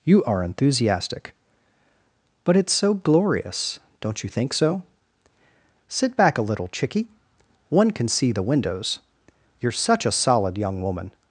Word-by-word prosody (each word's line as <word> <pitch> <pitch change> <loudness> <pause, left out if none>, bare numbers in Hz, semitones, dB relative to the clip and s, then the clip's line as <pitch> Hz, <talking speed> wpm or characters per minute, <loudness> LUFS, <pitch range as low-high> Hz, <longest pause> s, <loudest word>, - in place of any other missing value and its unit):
"You 190 +4 +6
are 105 -5 -1
enthusiastic." 110 +1 0 1.1
"But 175 +2 +4
it's 190 -2 +3
so 205 +1 +3
glorious. 185 0 +1 0.2
Don't 110 0 -6
you 100 - -6
think 120 +7 -3
so? 160 +4 +1 1.0
"Sit 260 -2 -1
back 195 - +5
a - - +1
little, 105 -5 -4
chickie. 210 - -3 0.6
One 205 +8 +5
can 120 - -3
see 125 +2 +2
the 105 -4 -3
windows. 95 - -1 0.6
You're 120 - -1
such 230 - +1
a - - +1
solid 105 -7 +2
young 95 -2 -4
woman." 95 -1 -6
125 Hz, 145 wpm, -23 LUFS, -, 1.1 s, You